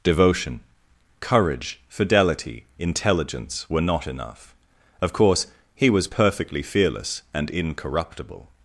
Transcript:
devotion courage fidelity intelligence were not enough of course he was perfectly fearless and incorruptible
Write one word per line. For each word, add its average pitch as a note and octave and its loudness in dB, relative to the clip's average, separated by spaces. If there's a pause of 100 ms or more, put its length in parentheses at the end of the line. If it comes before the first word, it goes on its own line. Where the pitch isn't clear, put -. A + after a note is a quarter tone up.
devotion F2 2 (580)
courage E2+ 0
fidelity F2+ 0 (120)
intelligence E2+ -2
were D#2+ 0
not E2+ -2
enough B1 -12 (480)
of F2+ -2
course F#2+ 2 (300)
he C#3 2
was G2 2
perfectly F2 0
fearless D#2+ -2 (120)
and D2+ -4
incorruptible D2+ -6 (140)